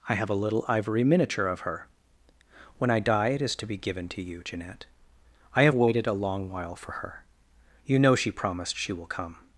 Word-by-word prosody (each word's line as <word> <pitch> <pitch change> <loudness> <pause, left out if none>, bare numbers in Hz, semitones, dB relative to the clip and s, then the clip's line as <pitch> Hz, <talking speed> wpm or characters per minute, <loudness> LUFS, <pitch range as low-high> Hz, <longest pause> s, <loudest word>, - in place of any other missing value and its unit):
I - - +3
have - - -2
a 105 - 0
little 105 +3 -1
ivory 110 +1 +1
miniature 135 - +3
of 90 -2 -3
her. - - -7 0.9
When 125 - +1
I 115 -1 +4
die 110 0 +2
it 140 +2 -1
is 130 -5 0
to 105 - -8
be 105 - -6
given 95 -2 -6
to 95 - -8
you, 90 -1 -11
Jeanette. 85 +1 -11 0.7
I 130 - +7
have 150 -2 +7
waited 120 -2 +3
a 110 - +2
long 95 -1 -3
while 90 -2 -8
for - - -13
her. - - -11 0.6
You 135 -2 +3
know 135 -1 +8
she 115 -3 +1
promised 90 -4 -4
she 100 - -3
will 85 -3 -10
come." 85 -2 -8
105 Hz, 215 wpm, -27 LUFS, 95-120 Hz, 0.9 s, know